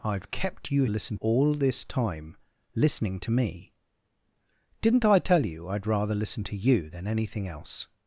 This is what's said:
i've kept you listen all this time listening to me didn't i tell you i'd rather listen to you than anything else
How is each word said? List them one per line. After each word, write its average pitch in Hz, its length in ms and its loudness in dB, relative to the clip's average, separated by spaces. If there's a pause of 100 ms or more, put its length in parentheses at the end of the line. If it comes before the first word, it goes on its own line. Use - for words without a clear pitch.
i've 101 280 -4
kept - 400 -4
you 139 160 2
listen 104 320 -2
all 131 340 2
this 139 300 0
time 80 540 -4 (380)
listening 110 460 2
to 113 100 -4
me 98 420 -2 (1040)
didn't 226 240 4
i 208 160 6
tell 165 260 4
you 82 220 -6
i'd 98 200 -4
rather 104 260 0
listen 104 300 -2
to 107 120 -4
you 95 340 2
than 87 180 -8
anything 107 400 -2
else - 400 -8 (180)